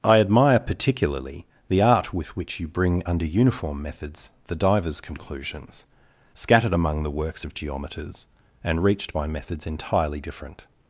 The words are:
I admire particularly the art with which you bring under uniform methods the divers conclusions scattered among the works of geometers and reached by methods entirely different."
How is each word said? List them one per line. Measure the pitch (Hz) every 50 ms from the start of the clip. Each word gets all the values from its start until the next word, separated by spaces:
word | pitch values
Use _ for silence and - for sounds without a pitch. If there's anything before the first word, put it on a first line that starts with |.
| -
I | 113 110 110
admire | 107 98 104 117 135 143 131
particularly | 110 - - 90 - - 143 127 - - 73 69 67 65 67 71 - - _ _ _ _
the | _ 95 95 101
art | 120 120 98 - -
with | - 87 80 - -
which | - 82 - - -
you | 85
bring | 80 82 90 90 90 87 90 -
under | 87 87 85 82
uniform | 78 80 104 127 131 - - - 78 71 71
methods | 73 73 - - 78 76 76 - - - _ _ _
the | - 87
divers | 78 98 95 101 104 87 82 73 -
conclusions | - - 78 - - - 71 67 69 - - 76 60 - - - - _ _ _ _ _ _ _ _ _ _
scattered | - - - 117 113 117 107 90
among | 87 82 78 76 76 76
the | 76
works | 71 76 78 80 - - -
of | 76 -
geometers | - 76 73 71 69 71 73 - 80 76 71 - - - _ _ _ _ _ _ _ -
and | 85 80 82 90
reached | 101 101 98 - - -
by | 78 76
methods | 78 78 73 - - 87 76 -
entirely | 82 78 76 - - - 92 80 76 73 76
different." | 71 - - - 69 69 - - - _ _ _ _